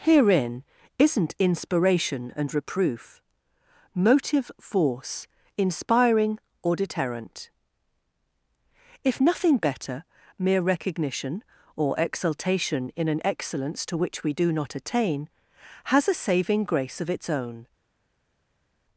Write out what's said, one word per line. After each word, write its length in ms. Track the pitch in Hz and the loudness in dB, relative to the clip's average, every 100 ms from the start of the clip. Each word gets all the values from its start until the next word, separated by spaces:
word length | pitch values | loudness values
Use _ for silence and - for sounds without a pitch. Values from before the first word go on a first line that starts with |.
Herein 600 | - 320 214 175 120 120 - _ _ - | 6 6 6 4 2 -6 -12 _ _ 2
isn't 380 | 302 - 160 - | 2 4 -2 0
inspiration 960 | 185 175 - 175 185 175 - 131 123 | 0 0 0 2 2 2 0 -6 -8
and 160 | - 143 | -6 -2
reproof; 680 | 147 - 185 175 117 - - _ _ _ _ _ _ _ | -2 -4 -2 -2 -2 -12 -20 _ _ _ _ _ _ _
motive 560 | 180 196 269 - 285 - - | 2 4 4 4 -2 -2 -16
force, 680 | - 196 151 123 - - - _ _ - | -4 2 2 0 -10 -14 -14 _ _ -2
inspiring 800 | 190 - - 233 247 220 214 214 _ _ | -2 -2 0 4 4 4 0 -4 _ _
or 120 | 170 | -2
deterrent. 760 | 165 185 - 131 117 113 - - _ _ _ _ _ _ _ _ _ _ _ _ _ _ - | -2 -2 -4 -4 -6 -10 -18 -20 _ _ _ _ _ _ _ _ _ _ _ _ _ _ -4
If 180 | 277 - | -2 4
nothing 360 | 277 349 349 269 | 2 4 2 4
better, 480 | 147 131 - 131 - _ _ - | 2 -2 -8 -10 -10 _ _ -2
mere 220 | 185 190 | 2 2
recognition, 840 | 175 180 190 165 147 - 135 180 _ _ _ | 2 0 -2 -2 -4 -2 -6 -6 _ _ _
or 180 | - 143 - | -4 -2 0
exultation 920 | 170 - 170 151 185 190 - 143 127 | -2 -2 -4 -2 -2 -2 -2 -4 -4
in 120 | - 160 | -4 -2
an 120 | 151 | 0
excellence 600 | 190 - - 156 135 - | -2 -4 -6 -6 -6 -6
to 100 | - | -6
which 280 | 165 175 - | -4 -4 -2
we 100 | 151 | -6
do 180 | 147 175 | 0 0
not 220 | 160 143 | 0 -4
attain, 560 | 135 - 240 214 143 151 _ _ _ - - | -8 -4 -2 0 -2 -6 _ _ _ -20 -18
has 240 | - 277 330 | 0 2 2
a 80 | |
saving 480 | 359 - 180 180 214 | -2 0 0 2 -2
grace 360 | 208 151 131 - | 0 -2 -2 -6
of 80 | 165 | -6
its 220 | 180 - | -6 -4
own. 380 | 147 120 117 113 _ _ _ _ _ _ _ _ _ _ _ _ | -4 -4 -10 -18 _ _ _ _ _ _ _ _ _ _ _ _